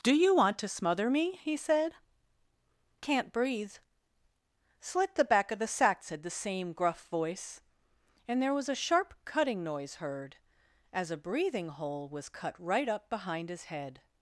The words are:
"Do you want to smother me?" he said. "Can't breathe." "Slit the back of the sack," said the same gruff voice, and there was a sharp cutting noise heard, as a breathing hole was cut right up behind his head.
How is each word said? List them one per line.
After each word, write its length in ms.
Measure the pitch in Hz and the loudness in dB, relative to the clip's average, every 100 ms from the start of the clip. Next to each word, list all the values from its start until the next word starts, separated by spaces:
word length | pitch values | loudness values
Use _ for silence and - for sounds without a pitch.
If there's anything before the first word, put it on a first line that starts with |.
"Do 120 | 240 | 6
you 180 | 294 370 | 6 6
want 240 | 370 196 - | 6 4 2
to 80 | 202 | -8
smother 440 | - 175 175 226 | -2 0 2 2
me?" 220 | 285 339 381 | 2 0 -4
he 120 | 311 | -6
said. 380 | 302 - 302 320 - _ _ _ _ _ _ _ _ _ _ | -4 2 2 2 -4 _ _ _ _ _ _ _ _ _ _
"Can't 300 | - 269 180 | 0 0 0
breathe." 420 | 233 262 233 208 - _ _ _ _ _ _ _ _ _ _ | 0 0 -2 -6 -12 _ _ _ _ _ _ _ _ _ _
"Slit 340 | - 359 381 | -4 0 0
the 120 | - | 2
back 260 | 269 208 - | 4 4 4
of 80 | 208 | -4
the 80 | 220 | -4
sack," 360 | - 233 180 | 4 4 4
said 180 | - 156 | -6 -8
the 80 | 170 | -8
same 420 | - 208 190 180 | -6 -4 -4 -4
gruff 360 | 160 175 165 - | 0 0 0 -4
voice, 540 | 165 160 185 - - _ _ _ _ _ _ - | 0 0 -4 -12 -16 _ _ _ _ _ _ -4
and 120 | 247 | 0
there 140 | 269 | 2
was 160 | 277 269 | 0 0
a 60 | 262 | -4
sharp 400 | - 339 392 - | 2 2 2 -10
cutting 400 | - 302 285 202 | -4 0 0 0
noise 320 | 165 147 139 | -2 -4 -6
heard, 400 | - 151 139 139 - _ _ _ _ _ | -6 -6 -6 -10 -16 _ _ _ _ _
as 180 | 185 170 | -6 -4
a 120 | 156 | -6
breathing 460 | 175 254 381 247 170 | -4 -2 0 -2 -6
hole 400 | 143 147 143 143 | -6 -6 -6 -6
was 200 | 147 - | -10 -10
cut 300 | - 165 - | -8 -8 -6
right 300 | 175 214 262 | -2 0 0
up 200 | 214 _ | -4 _
behind 400 | 220 185 165 170 | -8 -4 -6 -6
his 160 | 175 - | -10 -8
head. 300 | 151 139 131 _ _ | -8 -8 -12 _ _